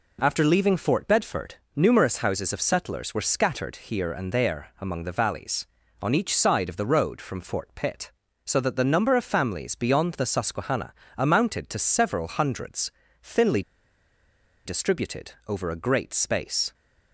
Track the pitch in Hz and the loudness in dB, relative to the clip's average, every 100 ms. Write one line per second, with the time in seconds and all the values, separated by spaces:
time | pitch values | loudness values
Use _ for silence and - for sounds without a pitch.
0 | _ - 277 - 151 185 202 185 - 120 | _ -2 0 4 4 4 4 2 2 0
1 | - 220 - 76 53 - _ - 190 240 | 4 2 2 -8 -8 -16 _ 2 6 6
2 | 131 - 110 98 92 101 - 180 - 71 | 4 2 0 0 -4 -4 0 -2 -2 -8
3 | 62 110 - - 196 131 65 - - 107 | -4 -4 -4 0 0 0 -8 -10 -6 -2
4 | 87 80 95 123 113 78 - _ 95 85 | -2 -4 -2 0 0 -2 -12 _ -6 -4
5 | 85 87 110 82 - - - _ _ _ | -4 0 -2 -2 -8 -8 -8 _ _ _
6 | 104 143 196 - 208 135 90 87 107 151 | 0 0 0 0 2 2 0 -4 0 2
7 | 87 58 - 95 - - - - 143 - | 0 -4 -8 -10 -6 -6 -6 -6 -6 -6
8 | - _ _ _ - 139 127 123 131 160 | -18 _ _ _ -2 0 0 0 2 2
9 | 226 247 - 190 127 87 64 - 120 139 | 4 2 2 0 0 -2 -8 -4 2 2
10 | 170 - 123 - - - - 127 64 _ | 2 -2 -2 -2 -2 -8 -4 -4 -4 _
11 | - - 139 180 240 95 78 110 - - | -16 0 4 4 2 -2 -6 -4 -2 2
12 | 233 90 80 - 147 120 - - - _ | 2 0 -2 0 -2 -2 -8 -8 -8 _
13 | _ _ - - 233 113 - _ _ _ | _ _ -2 2 4 4 -2 _ _ _
14 | _ _ _ _ _ _ - - - 170 | _ _ _ _ _ _ -8 -4 0 0
15 | 107 - - - - 101 90 85 123 131 | -2 -6 -14 -16 -6 -4 -2 -2 0 0
16 | - - - 101 - - - _ _ _ | 0 -6 -2 -2 -2 -4 -6 _ _ _
17 | _ | _